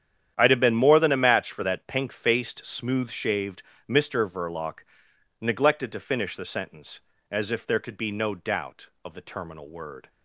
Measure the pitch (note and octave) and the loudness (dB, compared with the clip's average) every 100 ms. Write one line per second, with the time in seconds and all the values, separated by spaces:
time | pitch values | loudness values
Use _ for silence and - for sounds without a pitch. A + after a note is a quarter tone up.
0 | _ _ _ - B2 B2+ B2 A2+ C3+ D#3 | _ _ _ 2 4 6 4 6 8 8
1 | D#3+ C3+ B2+ A#2 - - F#2+ F#2 - C3 | 6 4 6 4 2 -4 -4 -4 -4 -6
2 | C3+ - A#2+ A#2+ A#2 - - - A#2+ C3 | -4 -2 0 0 -2 -12 -10 -6 -2 -2
3 | A#2+ - A2+ G2+ G2+ F#2 - _ - C3 | -2 -4 -2 -2 -4 -10 -20 _ 0 2
4 | - B2 G#2 F2+ E2+ E2 D#2+ - _ _ | 2 0 -2 -2 -6 -4 -6 -8 _ _
5 | _ _ _ _ A#2 A2+ C#3+ D3 A#2+ G2+ | _ _ _ _ -4 2 2 2 -6 -8
6 | - B2+ G2 - F#2+ G#2 F#2+ D#2 C#2+ - | -6 -4 -4 -6 -8 -8 -8 -14 -18 -18
7 | _ _ _ G#2 G#2 A2+ - A2+ - G2+ | _ _ _ -6 -4 -6 -2 -2 -2 -8
8 | A2 G#2 A2 F#2+ - F#2+ C#2 - - _ | -8 -4 -4 -4 -4 -4 -6 -16 -20 _
9 | - F2+ - G2+ E2 D#2 D2 E2 D2+ C2 | -16 -14 -12 -12 -10 -14 -16 -14 -12 -14
10 | - _ | -20 _